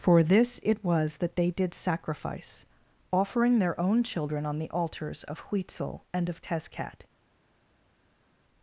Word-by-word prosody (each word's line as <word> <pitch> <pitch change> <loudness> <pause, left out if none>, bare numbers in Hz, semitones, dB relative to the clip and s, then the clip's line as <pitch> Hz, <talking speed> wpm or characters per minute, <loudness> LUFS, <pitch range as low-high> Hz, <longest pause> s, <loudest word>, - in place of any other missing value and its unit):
For 170 -2 +8
this 225 +9 +5
it 220 0 +1
was 160 -4 +1
that 175 0 -3
they 175 0 +3
did 180 0 -1
sacrifice, 165 -3 -4 0.5
offering 235 +6 +4
their 175 -4 +1
own 210 +7 +4
children 150 -9 -3
on 150 +1 -2
the 160 - -5
altars 165 -3 -4
of 150 +2 -9
Huitzel 195 -3 -4
and 175 -1 0
of 170 - -8
Tezcat. 165 -2 -6
175 Hz, 140 wpm, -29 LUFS, 160-195 Hz, 0.5 s, For